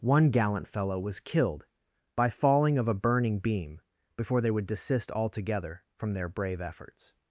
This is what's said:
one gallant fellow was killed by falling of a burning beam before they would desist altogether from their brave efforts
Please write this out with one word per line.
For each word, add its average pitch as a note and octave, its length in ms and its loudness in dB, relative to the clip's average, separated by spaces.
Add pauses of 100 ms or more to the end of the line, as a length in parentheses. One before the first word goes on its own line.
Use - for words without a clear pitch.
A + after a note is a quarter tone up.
one C#3 300 6
gallant G#2 360 2
fellow G2 320 -4
was G2 200 -4
killed G2+ 480 -2 (480)
by A#2+ 120 2
falling C#3+ 520 2
of A2+ 80 0
a A2+ 80 2
burning A#2+ 420 2
beam F2+ 440 -4 (360)
before B2 240 0
they A#2 80 0
would G#2+ 160 0
desist A2 460 -2
altogether G2+ 720 -4 (120)
from G#2+ 180 -4
their F#2 140 -2
brave F#2 320 -4
efforts - 540 -12 (160)